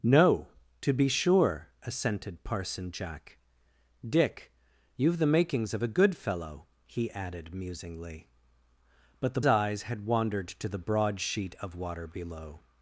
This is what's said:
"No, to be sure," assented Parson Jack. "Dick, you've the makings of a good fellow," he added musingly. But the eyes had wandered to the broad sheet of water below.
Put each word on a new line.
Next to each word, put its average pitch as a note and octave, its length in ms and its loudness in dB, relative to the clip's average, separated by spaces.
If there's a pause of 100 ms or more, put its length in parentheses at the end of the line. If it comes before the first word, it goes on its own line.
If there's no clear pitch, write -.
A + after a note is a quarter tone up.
"No, C3 440 6 (340)
to C#3 120 0
be C#3 140 4
sure," C3 600 2 (160)
assented G2+ 600 -6
Parson F#2 480 -6
Jack. E2+ 460 -10 (720)
"Dick, C#3 440 0 (460)
you've E3 220 2
the D#3+ 80 4
makings D3 480 2
of A2 80 -2
a A2+ 100 -4
good F#3 240 4
fellow," D#2+ 480 -6 (220)
he A#2 240 -4
added F2 420 -8
musingly. E2+ 720 -10 (920)
But B2+ 160 -2
the C3+ 100 2
eyes G#2 380 2
had G#2 220 -8
wandered G#2+ 440 0
to - 180 -8
the F#2+ 120 -4
broad G#2+ 420 0
sheet F#2+ 400 -4
of F2+ 140 -8
water F2 320 -6
below. D#2+ 520 -10 (220)